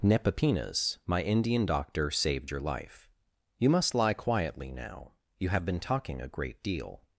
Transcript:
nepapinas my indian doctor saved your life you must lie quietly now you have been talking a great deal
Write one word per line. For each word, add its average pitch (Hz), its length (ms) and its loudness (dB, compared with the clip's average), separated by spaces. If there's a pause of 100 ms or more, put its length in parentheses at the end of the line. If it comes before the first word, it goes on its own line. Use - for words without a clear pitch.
nepapinas 104 1000 2
my 90 160 0
indian 113 440 2
doctor 76 440 0
saved 67 420 -2
your 69 100 -4
life - 500 -6 (480)
you 120 100 4
must 170 260 4
lie 110 200 2
quietly 80 580 -2
now 104 400 -12 (260)
you 92 120 0
have 90 160 0
been 90 140 0
talking 76 420 -4
a 64 60 -8
great - 340 -8
deal 62 400 -6 (160)